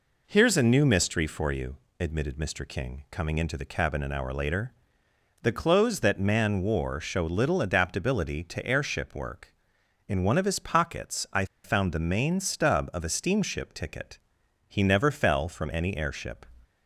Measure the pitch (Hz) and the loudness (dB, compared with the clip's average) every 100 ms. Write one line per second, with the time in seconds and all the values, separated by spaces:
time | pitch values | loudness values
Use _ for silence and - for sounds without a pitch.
0 | _ _ _ 202 240 180 117 127 147 95 | _ _ _ 4 6 6 6 6 6 4
1 | - - 78 - 76 67 64 67 _ _ | 2 0 -2 -2 -2 -2 -6 -10 _ _
2 | 82 78 73 69 76 - 67 - 64 64 | -2 -2 -4 -4 -6 -6 -8 -8 -8 -10
3 | - - 78 78 82 82 76 - 80 73 | -12 -4 0 0 0 -4 -6 -2 0 0
4 | 69 69 65 69 71 90 123 _ _ _ | -4 -4 -4 -4 -2 -2 -4 _ _ _
5 | _ _ _ _ 120 - 156 190 233 202 | _ _ _ _ -2 0 2 4 4 2
6 | 104 95 98 107 107 101 92 104 65 67 | 0 2 2 2 2 0 0 0 -2 -6
7 | - 98 80 90 139 185 104 92 90 101 | -4 -4 -2 0 0 0 2 2 0 -2
8 | 92 123 73 73 85 107 - 135 - - | -2 -2 -2 -4 -8 -8 -2 -2 -2 -6
9 | - - 62 - - _ _ _ _ _ | -8 -8 -10 -12 -20 _ _ _ _ _
10 | - 95 95 151 196 - - 165 170 - | -4 0 2 2 2 -4 0 0 2 -6
11 | - - - 98 95 _ - 104 95 80 | -8 -8 -4 -2 -4 _ -2 0 2 0
12 | 82 95 143 185 - - 156 87 67 87 | 0 0 0 -2 -4 0 2 2 0 -6
13 | 80 - 170 214 175 - - - 78 - | -6 -4 -2 0 -2 -6 -8 -10 -10 -10
14 | - - _ _ _ _ _ - 98 98 | -14 -18 _ _ _ _ _ 2 4 4
15 | 147 - 101 71 82 - 76 82 87 90 | 2 2 2 2 -2 -6 -4 -2 -2 -2
16 | 76 - - - - - _ _ | -6 -6 -12 -14 -18 -20 _ _